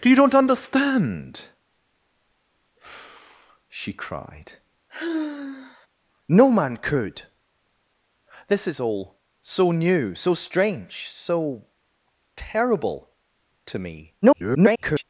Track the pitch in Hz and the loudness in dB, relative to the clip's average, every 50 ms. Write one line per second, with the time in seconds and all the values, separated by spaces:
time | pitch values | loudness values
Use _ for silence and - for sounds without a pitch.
0 | - 247 262 262 277 269 269 269 269 262 262 - - - - 269 285 277 269 254 | 6 6 6 8 6 6 6 4 4 4 2 2 2 2 2 0 0 2 0 0
1 | 165 117 92 78 67 64 - - - - _ _ _ _ _ _ _ _ _ _ | 0 0 -4 -6 -10 -12 -14 -14 -14 -14 _ _ _ _ _ _ _ _ _ _
2 | _ _ _ _ _ _ _ _ _ _ _ _ _ _ _ _ - - - - | _ _ _ _ _ _ _ _ _ _ _ _ _ _ _ _ -20 -20 -20 -20
3 | - - - - - - - - _ _ _ _ _ _ - - - 107 95 - | -20 -20 -20 -20 -20 -20 -20 -20 _ _ _ _ _ _ -10 -8 -8 -8 -8 -10
4 | - - - 71 - - - 76 78 - - _ _ _ _ _ _ _ - - | -10 -8 -8 -10 -10 -14 -20 -20 -20 -20 -20 _ _ _ _ _ _ _ -12 -8
5 | 320 330 330 320 302 302 294 285 285 277 269 269 262 262 - - - _ _ _ | -6 -4 -4 -4 -4 -6 -8 -10 -12 -12 -14 -16 -18 -20 -20 -20 -20 _ _ _
6 | _ _ _ _ _ - 165 202 262 269 240 202 151 131 120 - - - 147 135 | _ _ _ _ _ 2 6 6 6 6 4 2 2 0 -4 -6 -4 -2 -2 -2
7 | 107 90 - - - _ _ _ _ _ _ _ _ _ _ _ _ _ _ _ | -2 -4 -8 -14 -20 _ _ _ _ _ _ _ _ _ _ _ _ _ _ _
8 | _ _ _ _ _ _ - - - - 202 196 - 185 147 - 127 113 107 98 | _ _ _ _ _ _ -20 -20 -2 -2 0 0 0 -4 -4 -4 -4 -4 -4 -4
9 | 95 - _ _ _ _ _ _ _ - - - 185 175 170 165 165 175 185 165 | -8 -10 _ _ _ _ _ _ _ -4 2 2 4 4 2 2 2 2 2 2
10 | 123 98 87 - - 180 175 165 - - - 180 196 220 185 120 90 - - - | 0 -2 -4 -2 0 0 0 0 -2 -2 0 0 0 0 -2 -8 -12 -14 -12 -12
11 | - - - - - - 175 170 160 147 131 107 - _ _ _ _ _ _ _ | -10 -8 -6 -4 -2 -2 -2 -2 -2 -4 -6 -8 -14 _ _ _ _ _ _ _
12 | _ _ _ _ _ _ _ - - - - 220 240 254 226 165 113 98 76 67 | _ _ _ _ _ _ _ -18 -16 -6 -2 -2 0 0 0 0 -2 -4 -6 -6
13 | - _ _ _ _ _ _ _ _ _ _ _ _ - - 107 92 87 82 78 | -12 _ _ _ _ _ _ _ _ _ _ _ _ -8 -8 -8 -8 -10 -12 -14
14 | 80 80 _ _ - 240 294 _ 87 101 127 147 185 202 226 - - - 151 147 | -20 -20 _ _ 4 4 4 _ 0 -2 2 4 4 4 4 2 -2 -4 -4 -2
15 | - | -2